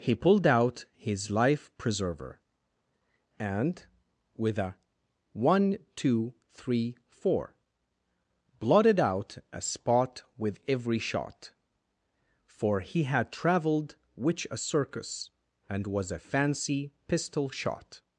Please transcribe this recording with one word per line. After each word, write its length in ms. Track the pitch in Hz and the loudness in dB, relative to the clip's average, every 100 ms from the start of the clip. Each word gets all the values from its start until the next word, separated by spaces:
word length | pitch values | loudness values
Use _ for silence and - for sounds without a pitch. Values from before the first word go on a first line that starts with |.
He 140 | - | 0
pulled 320 | 110 165 208 160 | 2 4 6 6
out 380 | 120 123 - - | 4 4 -2 -20
his 340 | _ 113 101 101 | _ -4 -4 0
life 400 | 104 123 147 - - | 2 4 2 -4 -4
preserver, 640 | 117 101 92 82 64 - _ _ _ _ _ _ _ _ _ _ | -2 0 -4 -6 -12 -16 _ _ _ _ _ _ _ _ _ _
and 480 | 104 98 147 175 - _ _ _ _ | -4 0 -2 -4 -16 _ _ _ _
with 220 | - 110 107 | -4 -2 0
a 180 | 95 - _ _ _ _ _ | -4 -8 _ _ _ _ _
"one, 460 | - 131 196 196 - _ | 0 2 4 2 -2 _
two, 380 | - 143 113 113 - _ | -4 0 0 -2 -10 _
three, 480 | - - 120 117 120 _ | -12 -4 -2 -2 -8 _
four," 480 | _ - 107 62 _ _ _ _ _ _ _ _ _ _ _ | _ 0 0 -2 _ _ _ _ _ _ _ _ _ _ _
Blotted 400 | 113 185 226 185 | 4 6 6 4
out 380 | 123 95 - - _ | 2 0 -6 -16 _
a 80 | - | -10
spot 640 | - - - 120 127 - - - | -10 -6 2 2 2 -6 -20 -4
with 200 | 110 98 - | -4 -4 -4
every 300 | 131 120 117 | -2 0 -2
shot; 540 | - 95 - - - _ _ _ _ _ _ _ _ _ _ | 0 -4 -4 -12 -20 _ _ _ _ _ _ _ _ _ _
For 340 | - 107 101 | -2 0 0
he 240 | 90 170 | 0 -2
had 260 | 135 139 110 | 0 0 -2
traveled 680 | - 160 180 156 156 151 - _ - | -2 0 2 2 -2 -2 -16 _ -4
which 320 | 139 170 - | -4 -2 -8
a 60 | 127 | -8
circus 760 | - 151 135 - - - - _ _ _ _ | -2 -2 -2 -8 -10 -12 -14 _ _ _ _
and 180 | 101 101 | -6 -2
was 260 | 98 92 | -2 -2
a 60 | 90 | -6
fancy 760 | - 139 143 143 - 143 143 _ - | -2 0 0 -2 -4 -4 -6 _ -4
pistol 420 | 170 - 156 139 | -4 -2 -4 -4
shot. 500 | - - - - - _ | -4 -6 -6 -14 -20 _